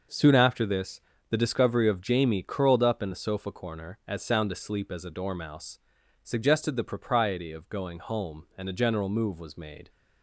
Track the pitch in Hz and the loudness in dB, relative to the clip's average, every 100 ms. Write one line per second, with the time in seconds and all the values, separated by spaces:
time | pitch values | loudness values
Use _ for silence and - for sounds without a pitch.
0 | _ - 147 135 123 - 107 95 95 - | _ 4 6 8 6 4 0 0 -4 -10
1 | _ _ _ 110 117 - 127 120 110 92 | _ _ _ 0 0 4 4 4 2 2
2 | 87 123 135 101 - - 139 123 120 117 | 0 2 4 2 -2 0 4 6 4 2
3 | 98 90 - 104 101 - 90 80 80 95 | -4 -4 -4 -4 -6 -10 -10 -10 -12 -14
4 | - 101 - 113 107 90 - 104 98 90 | -8 -8 0 0 0 -4 -4 -4 -4 -8
5 | 87 82 95 90 78 78 - - _ _ | -8 -6 -6 -6 -8 -12 -16 -18 _ _
6 | _ _ - 120 117 151 - 123 - 120 | _ _ -6 0 2 2 2 -2 -4 -8
7 | - 120 110 90 85 80 - 104 90 85 | 0 2 2 -2 -6 -10 -8 -6 -6 -8
8 | - 110 90 76 - - 95 92 117 110 | -6 -4 -4 -8 -16 -10 -8 0 0 0
9 | 98 107 110 85 78 - 76 73 - _ | 0 0 -2 -4 -12 -12 -14 -14 -18 _
10 | _ _ | _ _